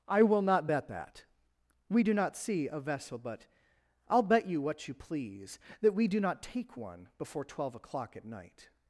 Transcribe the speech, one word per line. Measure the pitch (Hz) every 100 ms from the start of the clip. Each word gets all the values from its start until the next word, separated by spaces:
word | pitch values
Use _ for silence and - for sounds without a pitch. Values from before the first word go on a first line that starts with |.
| -
"I | 202
will | 220 208
not | 190 185 156
bet | 147 -
that | 92 - - _ _ _ _ _ _ _
we | 220
do | 214
not | 208 180 -
see | - 190 135
a | 151
vessel | 139 139 - 120
but | 120 110 - _ _ _ _ _ _
I'll | 240
bet | 196 226 185
you | 165
what | 143 151 -
you |
please, | 131 - 156 117 98 98 - - -
that | 214
we | 196 226
do | 208
not | 196 -
take | - 247 226 127
one | 104 87 90 _
before | 151 - 139
twelve | - 139
o'clock | 117 - 139 110
at | - 107
night." | 107 87 _ - _